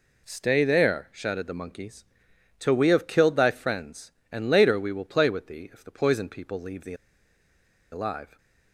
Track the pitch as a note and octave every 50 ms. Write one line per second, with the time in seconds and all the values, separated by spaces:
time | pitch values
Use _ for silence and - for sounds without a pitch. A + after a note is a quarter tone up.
0 | _ _ _ _ _ - - - - A#2+ C3 C#3+ D3 C3+ C#3+ E3+ E3+ A#2 F2 C#2+
1 | - _ - - - A2 G2 F#2+ F2+ F2+ F2 F2 F2 E2+ - - F#2+ G#2+ - -
2 | _ _ _ _ _ _ _ _ _ _ _ _ - C#3+ C3+ B2 C#3 D#3+ F3 D#3+
3 | - - - E3+ D#3+ D#3 D3 C#3 B2+ B2 A#2+ - - C3 A2 F#2 D#2 D2 - -
4 | - - _ _ _ _ - A2+ A2 A#2 D#3 G3 G3+ C#3+ G#2+ G2+ G2 G2+ G2 G2
5 | F#2+ _ - D#3 D#3 C3 G2 F2+ - - D#2+ D#2 F2 - - - _ - _ -
6 | C#3+ C#3 C3+ A2 F#2+ E2+ - - F2+ - G2+ F2+ E2+ F#2 F#2+ F#2 - F#2 F2+ -
7 | _ _ _ _ _ _ _ _ _ _ _ _ _ _ _ _ _ _ E2 F2
8 | G#2+ G#2+ E2+ D2 D2 _ _ _ _ _ _ _ _ _